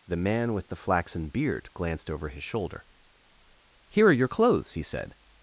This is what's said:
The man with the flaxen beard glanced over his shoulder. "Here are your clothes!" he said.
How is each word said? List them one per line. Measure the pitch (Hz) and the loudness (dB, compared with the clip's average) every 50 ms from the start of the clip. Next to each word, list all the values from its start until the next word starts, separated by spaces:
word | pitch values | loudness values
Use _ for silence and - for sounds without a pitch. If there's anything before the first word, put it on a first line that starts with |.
| _ | _
The | - 87 | -4 -2
man | 85 90 98 107 117 117 120 110 | 0 0 0 0 0 0 0 -2
with | 98 - _ | -4 -4 _
the | 98 | -12
flaxen | - - - 92 87 85 - - 87 80 76 | -8 0 2 2 2 2 -2 -4 -6 -6 -4
beard | - 113 151 127 80 55 - - _ | -2 -2 -2 -2 -2 -4 -8 -12 _
glanced | - 90 85 82 80 - - | -4 -4 -2 -2 -4 -4 -8
over | 78 71 80 73 | -6 -6 -6 -8
his | 69 71 - | -8 -10 -10
shoulder. | - - 113 92 - - - - _ _ _ _ _ _ _ _ _ _ _ _ _ - _ _ _ _ _ _ _ | -6 -6 -4 -4 -6 -8 -12 -16 _ _ _ _ _ _ _ _ _ _ _ _ _ -20 _ _ _ _ _ _ _
"Here | - 208 214 | 4 6 8
are | 202 | 8
your | 147 113 127 | 8 6 4
clothes!" | 127 - - 226 247 170 90 - - | 0 2 2 4 4 4 2 0 -4
he | - 82 | -8 -6
said. | 78 - - 64 - - - _ _ _ _ _ | -6 -4 -6 -6 -6 -8 -14 _ _ _ _ _